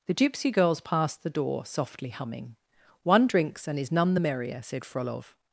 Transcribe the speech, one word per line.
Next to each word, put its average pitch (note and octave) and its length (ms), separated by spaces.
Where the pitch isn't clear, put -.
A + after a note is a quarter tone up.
The F#3 80
gypsy C#4 360
girls F3 300
passed D#3+ 420
the E3+ 60
door, C3+ 340
softly - 460
humming. A#2+ 460
"One G#3+ 240
drinks E3 400
and D3 100
is C#3 140
none F3 240
the F#3 60
merrier," B2 420
said B2+ 240
Frolov. B2 500